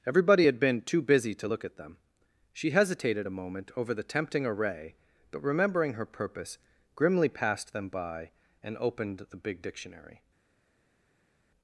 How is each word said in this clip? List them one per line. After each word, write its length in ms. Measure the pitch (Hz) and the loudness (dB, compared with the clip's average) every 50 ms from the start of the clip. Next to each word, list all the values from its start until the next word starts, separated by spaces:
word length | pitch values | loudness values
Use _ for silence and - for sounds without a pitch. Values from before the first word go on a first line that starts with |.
| _ | _
Everybody 440 | 127 135 185 180 180 202 185 170 | 4 4 4 8 8 8 8 8
had 140 | 143 127 113 | 6 6 6
been 200 | 139 135 123 113 | 2 2 2 0
too 220 | - - - 165 | -2 0 0 0
busy 320 | 139 113 143 135 120 113 98 | 4 6 4 4 4 -2 -6
to 140 | - - | -6 -4
look 200 | 104 110 104 - | -4 -4 -4 -6
at 120 | 90 _ | -12 _
them. 200 | - 78 76 85 _ _ _ _ _ _ _ _ _ _ _ _ | -14 -18 -18 -18 _ _ _ _ _ _ _ _ _ _ _ _
She 160 | - - 156 | -4 -4 2
hesitated 580 | 135 190 208 185 180 - - 123 107 104 98 | 4 4 2 2 0 -2 -2 -2 -2 -2 -4
a 60 | 95 | -6
moment 400 | 92 95 92 92 92 95 95 - - | -6 -8 -8 -8 -8 -10 -10 -8 -6
over 180 | 127 120 110 120 | -6 -4 -4 -4
the 80 | 104 | -6
tempting 420 | 104 - - 147 160 147 - 147 135 | -6 -4 -4 -4 -4 -2 -2 -2 -2
array, 500 | 120 104 98 107 101 90 78 78 80 - _ _ _ _ _ _ _ | -2 -2 -2 -2 -2 -4 -6 -12 -16 -18 _ _ _ _ _ _ _
but 100 | - 143 | -12 -6
remembering 520 | 143 143 143 165 196 202 180 175 160 143 | -4 -2 0 2 0 2 2 0 -2 -2
her 120 | 117 113 110 | -2 -6 -8
purpose, 540 | - - - 107 98 - 87 87 - - _ _ _ _ _ _ _ _ | -10 -6 -8 -8 -6 -6 -10 -10 -10 -14 _ _ _ _ _ _ _ _
grimly 320 | - 143 175 190 180 160 135 | 2 4 4 6 4 2 2
passed 420 | - - 120 107 101 - - - | 0 0 -2 -2 -2 -2 -6 -10
them 160 | - 107 101 | -8 -8 -8
by 440 | 92 92 92 87 85 82 82 82 - _ _ _ _ _ _ | -6 -6 -6 -6 -6 -8 -10 -12 -14 _ _ _ _ _ _
and 160 | - 107 110 - | -12 -12 -8 -4
opened 460 | 120 120 120 - 110 101 98 92 101 _ | -4 -4 -2 -2 -6 -6 -6 -10 -12 _
the 80 | - | -18
big 240 | 90 - 110 95 87 | -10 -8 -8 -8 -6
dictionary. 640 | - 98 - - - 92 90 85 76 - - - _ _ _ _ _ _ _ _ _ _ _ _ _ _ _ _ _ _ _ _ _ _ _ _ _ _ _ _ | -10 -12 -10 -10 -16 -16 -16 -18 -20 -20 -20 -20 _ _ _ _ _ _ _ _ _ _ _ _ _ _ _ _ _ _ _ _ _ _ _ _ _ _ _ _